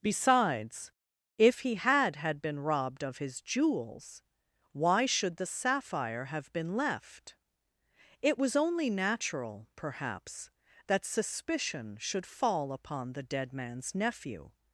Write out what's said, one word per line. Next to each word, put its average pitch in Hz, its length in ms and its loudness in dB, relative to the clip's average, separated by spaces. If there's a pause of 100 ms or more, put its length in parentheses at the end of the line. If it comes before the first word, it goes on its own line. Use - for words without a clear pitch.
Besides, 196 880 4 (460)
if 233 220 8
he 247 160 0
had 240 400 4
had 147 260 -2
been 147 180 -2
robbed 139 440 0
of 131 160 -6
his 135 220 -6
jewels, 226 840 -2 (480)
why 180 340 4
should 180 320 0
the 190 80 -4
sapphire 139 800 -2
have 143 280 -8
been 170 220 -4
left? - 600 -4 (880)
It 285 180 2
was 262 180 0
only 320 340 2
natural, 160 840 -2
perhaps, - 760 -8 (360)
that 196 200 2
suspicion 139 920 -4
should - 280 -4
fall 165 460 0
upon 131 420 -6
the 143 80 -6
dead 131 300 -4
man's 127 420 -8
nephew. 147 580 -4 (220)